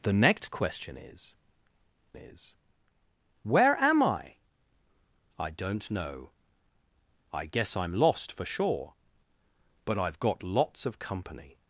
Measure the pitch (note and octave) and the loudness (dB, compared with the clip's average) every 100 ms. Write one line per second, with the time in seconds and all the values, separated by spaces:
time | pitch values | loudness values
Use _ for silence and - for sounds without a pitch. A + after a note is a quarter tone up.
0 | G#2+ G2 C3 A3 - - F#2 - - C2 | 2 4 4 4 -6 -4 -4 -4 -12 -14
1 | - - - _ _ _ _ _ _ _ | -16 -20 -20 _ _ _ _ _ _ _
2 | _ - - - - _ _ _ _ _ | _ -20 -20 -20 -20 _ _ _ _ _
3 | _ _ _ _ G#2 D3+ C4 C#4+ C4+ D#4+ | _ _ _ _ 4 6 6 6 4 6
4 | A#3+ F#2+ - - _ _ _ _ _ _ | 4 2 -6 -20 _ _ _ _ _ _
5 | _ _ _ - D#2+ D#2+ F#2+ G#2 - G#2 | _ _ _ -6 -6 -4 -2 -2 -2 -4
6 | D2+ C2 C2 _ _ _ _ _ _ _ | -4 -8 -14 _ _ _ _ _ _ _
7 | _ _ _ D2+ D#2 A#2 G#2+ G2 F2 F#2 | _ _ _ -8 -4 -2 -2 -2 -2 2
8 | D#3 - - - F2+ - F#3+ F2 C2+ _ | 2 2 -8 -8 -8 -2 -2 -2 -8 _
9 | _ _ _ _ _ _ _ _ - G2+ | _ _ _ _ _ _ _ _ -4 -2
10 | F2+ D#2+ A2+ F2+ F2+ G#2 D3+ - B2+ - | -2 0 -2 -2 -2 0 0 -4 -8 -8
11 | - F#2 - C2 C#2 - | -8 -8 -8 -16 -18 -20